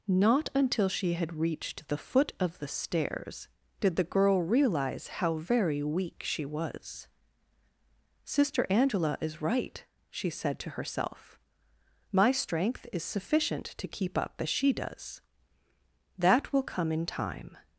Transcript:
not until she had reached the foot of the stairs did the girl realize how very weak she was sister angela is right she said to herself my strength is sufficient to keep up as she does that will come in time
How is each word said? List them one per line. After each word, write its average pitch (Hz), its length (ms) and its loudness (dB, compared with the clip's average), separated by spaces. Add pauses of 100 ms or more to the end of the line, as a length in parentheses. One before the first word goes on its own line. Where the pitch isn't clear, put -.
not 208 460 4
until 247 360 2
she 175 240 -2
had 170 200 -2
reached 160 540 -4
the 147 100 0
foot - 420 2
of 180 200 -2
the 143 80 -6
stairs - 800 -4 (320)
did 180 160 2
the 180 80 2
girl 190 380 4
realize 165 680 2
how 165 300 -2
very 170 460 2
weak 165 400 -2
she - 220 -4
was - 640 -6 (1160)
sister - 460 2
angela 190 520 2
is 156 200 -4
right 214 440 -2 (240)
she - 200 -4
said 143 300 -4
to 151 120 -10
herself - 680 -6 (720)
my 202 200 4
strength 196 600 -2
is 165 120 -4
sufficient - 640 -2
to - 220 -10
keep - 300 -4
up - 220 -4
as - 100 -4
she 277 220 2
does - 500 -6 (960)
that 185 340 4
will 269 120 2
come 165 280 -2
in 165 140 -2
time - 520 -8 (220)